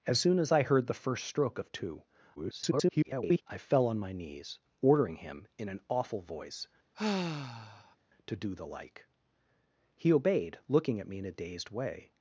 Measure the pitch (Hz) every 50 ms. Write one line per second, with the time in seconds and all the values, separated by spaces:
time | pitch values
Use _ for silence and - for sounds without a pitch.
0 | _ - 127 - - 175 180 180 160 139 165 151 131 - 139 131 123 113 117 -
1 | - 135 123 - - - - - 143 120 - - 87 _ - - - 85 76 -
2 | _ _ _ _ _ _ _ 73 78 - - - - - - 143 - 180 - 151
3 | - - - - - 85 175 - _ - 123 120 - - 147 135 127 117 113 107
4 | 101 95 95 92 85 76 71 71 71 - - _ _ _ _ _ - 131 147 151
5 | 127 90 80 - 92 - 73 71 101 _ _ - 113 98 95 98 _ - 127 127
6 | 123 - 117 101 87 - 82 78 - - - - - _ _ _ _ _ _ -
7 | 214 214 202 190 180 165 156 147 139 127 120 117 110 107 107 104 - _ _ _
8 | _ _ _ _ _ - 113 95 110 101 92 85 85 76 71 - - - _ -
9 | - _ _ _ _ _ _ _ _ _ _ _ _ _ _ _ _ _ _ _
10 | - 165 160 143 135 185 196 135 85 85 - - _ - 131 127 - - 117 101
11 | 92 90 98 98 95 95 90 - 85 87 90 87 - - 104 117 135 107 82 82
12 | - _ _ _